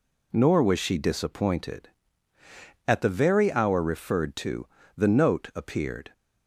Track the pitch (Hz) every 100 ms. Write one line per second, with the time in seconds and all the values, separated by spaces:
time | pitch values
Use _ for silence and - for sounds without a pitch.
0 | _ _ _ 110 135 180 107 90 - 90
1 | 76 78 82 - 104 85 - - - _
2 | _ _ _ _ - - - _ - 113
3 | 107 92 156 202 208 117 107 92 82 80
4 | - 95 76 - - 60 - _ _ -
5 | 101 113 156 85 - - - - 69 58
6 | - _ _ _